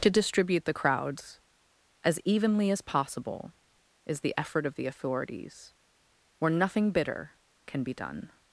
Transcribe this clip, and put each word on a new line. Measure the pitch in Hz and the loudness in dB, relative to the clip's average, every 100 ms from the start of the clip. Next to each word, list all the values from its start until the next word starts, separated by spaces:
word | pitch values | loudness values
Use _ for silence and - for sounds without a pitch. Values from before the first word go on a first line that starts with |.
To | 214 | 6
distribute | 202 202 - 180 170 | 4 4 2 2 2
the | - | 0
crowds | 151 143 135 143 139 - - _ _ _ _ _ _ | 2 2 2 -2 -8 -12 -20 _ _ _ _ _ _
as | 165 160 | 0 2
evenly | - 208 220 208 202 | 0 2 2 2 2
as | 196 | 0
possible | - 147 139 - - - - _ _ _ _ _ | 0 -2 0 -6 -8 -8 -10 _ _ _ _ _
is | - 147 | -6 -2
the | - - | -2 -2
effort | - 160 | -2 -2
of | 147 | -2
the | 139 127 | -4 -8
authorities, | - 135 127 127 110 - - - _ _ _ _ _ _ _ | -4 -4 -2 -4 -10 -12 -16 -20 _ _ _ _ _ _ _
where | 160 | 2
nothing | 165 190 220 208 | 4 2 2 2
bitter | 175 147 - 156 _ _ _ - | 2 0 -4 -10 _ _ _ -8
can | 139 | -4
be | 127 | -4
done. | 123 71 73 - _ _ | -6 -8 -8 -12 _ _